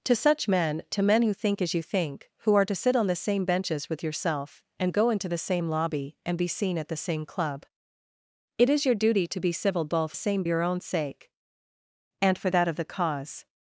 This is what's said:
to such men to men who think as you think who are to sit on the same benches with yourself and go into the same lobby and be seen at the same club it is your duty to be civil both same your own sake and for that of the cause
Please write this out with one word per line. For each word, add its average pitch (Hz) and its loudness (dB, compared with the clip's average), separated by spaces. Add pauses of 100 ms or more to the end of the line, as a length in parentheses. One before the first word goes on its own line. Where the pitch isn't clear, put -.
to 240 4
such 208 2
men 165 0
to - 0
men 208 4
who 220 2
think 202 0
as 175 -2
you 165 0
think 151 -4
who 208 2
are 202 6
to 202 -4
sit 247 0
on 226 4
the 185 2
same 196 -2
benches 180 -2
with 156 -4
yourself 151 -4 (160)
and 180 0
go 226 2
into 196 -2
the 170 -2
same 175 -2
lobby 156 -2
and 175 -2
be 175 0
seen 175 -2
at 156 -6
the 160 -6
same 156 -4
club 151 -6 (920)
it 247 6
is 285 2
your 247 4
duty 208 2
to - -8
be 175 0
civil 175 -2
both 160 -2
same 202 -2
your 165 0
own 180 -2
sake - -6 (920)
and 190 4
for 190 0
that 175 4
of 160 -2
the 165 -4
cause 156 -4 (180)